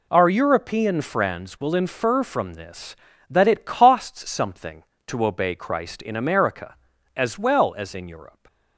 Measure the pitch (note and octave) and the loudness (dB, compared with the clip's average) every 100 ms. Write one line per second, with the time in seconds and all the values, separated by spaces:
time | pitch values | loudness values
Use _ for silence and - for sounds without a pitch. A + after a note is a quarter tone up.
0 | _ E3+ F3 G3+ C#4+ C#4 - A3 G#3+ E3+ | _ 4 4 4 2 2 2 -2 0 0
1 | - A#2+ G2 F2 F#2 - C#3+ F3+ F3+ - | -2 -2 -2 -2 -10 -8 -2 -2 -2 -2
2 | A3+ C4 B3+ C3 F#2+ E2 E2 - - - | 0 0 -2 -6 -6 -10 -16 -16 -18 -20
3 | _ _ _ D#3 G3+ - - - B3 B3 | _ _ _ 2 4 2 -4 6 8 8
4 | - - - - G#2+ - E2+ D#2 _ _ | -2 -14 -10 -6 -6 -6 -14 -14 _ _
5 | - B2 A2 F2+ F#2 F2 - E2+ F2 - | -10 -2 -2 0 -4 -4 -6 -6 -6 -12
6 | - A2 C3+ G3 C#3 - - - _ _ | -8 -4 0 2 0 -2 -18 -18 _ _
7 | _ - B2+ - A#3 C#4+ A#2 F2 G2 F#2+ | _ -4 -4 -2 0 2 0 -2 -10 -10
8 | F2+ E2 - _ _ _ _ | -12 -16 -20 _ _ _ _